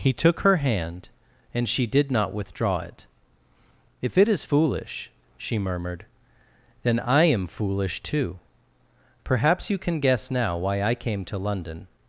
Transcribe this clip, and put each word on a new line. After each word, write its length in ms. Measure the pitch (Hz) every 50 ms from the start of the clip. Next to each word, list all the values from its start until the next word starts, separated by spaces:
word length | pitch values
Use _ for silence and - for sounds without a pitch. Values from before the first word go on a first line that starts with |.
He 120 | - 135 127
took 260 | - - 165 170 -
her 160 | - 196 190
hand, 540 | 160 139 139 113 92 82 82 85 90 - - _ _ _ _ _ _ _ _ -
and 160 | 120 123 117
she 160 | - - 127
did 240 | 110 127 139 147 135
not 240 | 131 113 104 95 -
withdraw 460 | 104 101 - - - 117 101 92 82
it. 260 | 85 87 - - - _ _ _ _ _ _ _ _ _ _ _ _ _ _ _ _ _ _ _
"If 160 | - 123 -
it 100 | 185 202
is 160 | 220 208 151
foolish," 720 | - - 143 147 160 139 95 82 - - - - - - _ _ _ _ _
she 220 | _ - - 120
murmured, 480 | 107 98 95 90 87 87 90 87 85 - _ _ _ _ _ _ _ _ _ _ _ _ _ _ _ _
"then 160 | 123 113 117
I 260 | - 117 131 147 170
am 220 | 170 127 101 92
foolish, 540 | 85 - - 107 98 98 98 98 92 - -
too. 380 | - - - 151 123 85 82 90 _ _ _ _ _ _ _ _ _ _ _ _ _ _ _ _ _
Perhaps 440 | - 135 110 127 151 180 175 - -
you 80 | 202
can 220 | 185 - 180 170 151
guess 300 | 135 131 127 120 - -
now 280 | 131 127 117 95 87
why 240 | 87 87 95 101 101
I 120 | 98 110 123
came 320 | - - 120 107 98 95
to 120 | - -
London." 500 | 95 95 104 101 95 80 82 80 82 90 - _ _ _